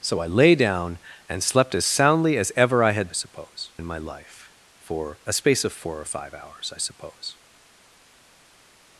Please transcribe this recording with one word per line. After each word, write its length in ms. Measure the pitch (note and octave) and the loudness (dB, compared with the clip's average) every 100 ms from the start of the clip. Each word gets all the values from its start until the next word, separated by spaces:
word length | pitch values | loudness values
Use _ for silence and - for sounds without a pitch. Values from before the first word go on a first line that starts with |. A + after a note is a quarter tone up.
So 180 | - F#2 | -2 -2
I 80 | E2+ | 0
lay 280 | G2 D#3+ | 6 6
down 420 | D#3+ A2+ F2+ F2 E2+ - - - | 6 4 0 -4 -8 -14 -20 -8
and 140 | F#2+ | -4
slept 320 | - C3 C3 | 2 2 2
as 100 | F2+ | 0
soundly 500 | - - C#3+ D#3+ D#3+ | 0 2 4 4 2
as 160 | C3+ F#2+ | 0 -2
ever 280 | - B2 B2 | 2 4 6
I 80 | A2+ | 4
had 160 | G#2 F2+ | 2 -2
suppose 600 | - - - - - - - | -6 -10 -14 -18 -16 -16 -10
in 100 | E2+ | -8
my 120 | D#2+ | -8
life, 540 | D#2 C#2+ - - - _ _ _ | -10 -14 -18 -20 -20 _ _ _
for 440 | - D#2+ D2+ D2+ | -8 -6 -6 -8
a 80 | - | -6
space 300 | - D3 C3 | 0 2 2
of 80 | G#2 | -2
four 280 | - E2 D#2 | -6 -10 -10
or 60 | |
five 280 | D2+ - C#2+ | -10 -10 -10
hours 400 | D2 D2 - - | -16 -18 -14 -14
I 20 | - | -10
suppose. 600 | - - D2 - - - _ _ _ _ _ _ _ _ _ _ _ _ _ _ _ | -10 -10 -18 -14 -16 -16 _ _ _ _ _ _ _ _ _ _ _ _ _ _ _